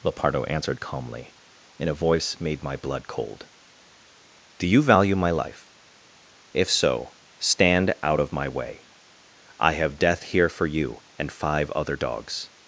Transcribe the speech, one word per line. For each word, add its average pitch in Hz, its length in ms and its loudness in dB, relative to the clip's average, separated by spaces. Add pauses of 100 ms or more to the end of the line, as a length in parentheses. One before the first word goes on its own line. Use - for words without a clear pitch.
Lepardo 69 420 0
answered 76 340 -4
calmly, 60 540 -10 (440)
in 80 100 -4
a 82 60 -2
voice 82 460 0
made 78 240 -4
my 69 120 -6
blood 67 320 -8
cold: 53 380 -10 (1120)
"Do 90 100 -2
you 110 140 6
value 98 340 6
my 90 160 2
life? - 360 -4 (880)
If - 160 2
so, 62 420 0 (280)
stand 90 540 4 (100)
out 76 180 2
of 71 140 -2
my 69 160 -4
way. 64 360 -8 (760)
I 80 140 2
have 76 260 -2
death 87 240 2
here 87 260 2
for - 180 -2
you, 76 340 -4 (160)
and - 140 -4
five 76 400 -2
other 73 240 -2
dogs." 60 540 -8 (180)